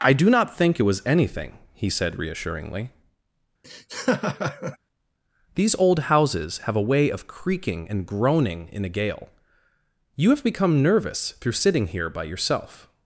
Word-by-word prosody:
"I 130 - +7
do 165 +10 +5
not 235 -3 +3
think 170 -1 +3
it 100 - +4
was 100 0 -2
anything," 150 +2 0
he - - -4
said - - -2
reassuringly. 105 +7 -7 2.7
"These 210 +5 +3
old 185 -3 +4
houses 115 - +2
have 110 - -2
a 105 +1 0
way 140 +2 +4
of - - -7
creaking 180 - -5
and 100 -4 -5
groaning 100 - 0
in 100 +2 -8
a 95 - -5
gale. 105 +3 -4 0.9
You 185 - +4
have 285 -1 +1
become 190 - +2
nervous 205 +7 +1
through 120 -3 -3
sitting 115 - +2
here 85 0 -5
by - - -7
yourself." - - -4
135 Hz, 145 wpm, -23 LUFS, -, 2.7 s, I